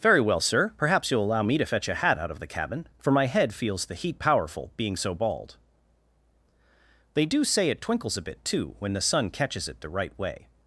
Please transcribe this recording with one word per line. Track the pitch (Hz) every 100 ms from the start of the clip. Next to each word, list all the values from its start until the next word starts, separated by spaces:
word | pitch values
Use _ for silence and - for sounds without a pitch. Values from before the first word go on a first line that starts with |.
"Very | 220 185
well, | 107 87
sir. | - 113 208 -
Perhaps | 151 180 -
you'll | 123
allow | 104 110
me | 107 151
to |
fetch | 120 107 -
a | 98
hat | 175 131
out | 82
of | 78
the | 82
cabin; | - 76 85 - _
for | -
my | 139 131
head | 208 135
feels | - 113 92 -
the | 90
heat | 175 147
powerful, | 151 135 78 - 67 -
being | 110 92
so | 101
bald. | 87 113 73 53 - _ _ _ _ _ _ _ _ _ _ _ _ _ _ _
They | 151 156
do | 285
say | 277 220 170
it | 113
twinkles | - 233 117 101
a |
bit, | 80 -
too, | - 196 78 -
when | 101
the | 98
sun | - 160 101
catches | - 143 - 78
it | -
the | 78
right | 92 90 -
way." | 95 - - _